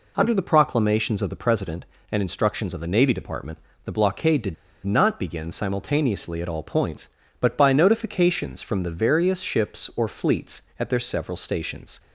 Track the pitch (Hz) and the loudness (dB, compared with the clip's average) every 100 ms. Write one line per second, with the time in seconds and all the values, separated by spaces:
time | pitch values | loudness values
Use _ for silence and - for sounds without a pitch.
0 | _ - 220 214 - 156 147 123 104 107 | _ 0 2 2 4 4 4 2 2 2
1 | - 104 98 92 - 113 92 82 - _ | 0 -2 -2 -2 0 0 -2 -8 -10 _
2 | _ 107 95 - 107 - 98 82 85 101 | _ -2 -2 0 -2 0 -6 -4 0 2
3 | 135 101 - 65 71 - _ _ - 98 | 4 0 -4 -8 -8 -12 _ _ -6 2
4 | 104 - 160 151 101 78 _ _ 98 110 | 2 2 0 0 -2 -8 _ _ 0 2
5 | 208 - 85 80 80 - 101 98 - 143 | 2 0 -6 -4 -6 -4 -2 -4 -2 0
6 | 143 95 - 85 87 80 - 156 104 76 | 0 -2 -4 -4 -4 -4 -2 -2 -2 -6
7 | - _ _ _ 151 - 139 135 185 220 | -16 _ _ _ -2 4 4 6 4 4
8 | - - 175 - 71 64 - 98 87 82 | -2 2 2 2 -6 -10 -4 -2 -2 0
9 | 113 156 180 185 - 117 104 - - - | 2 2 2 -2 -2 0 -2 -4 -8 -2
10 | 110 - 160 131 - - _ - 123 123 | -2 0 0 0 -2 -12 _ -8 -2 -2
11 | - 87 78 90 - 90 - - - - | 0 -4 -4 -8 -4 -4 -4 -10 -14 -20
12 | _ | _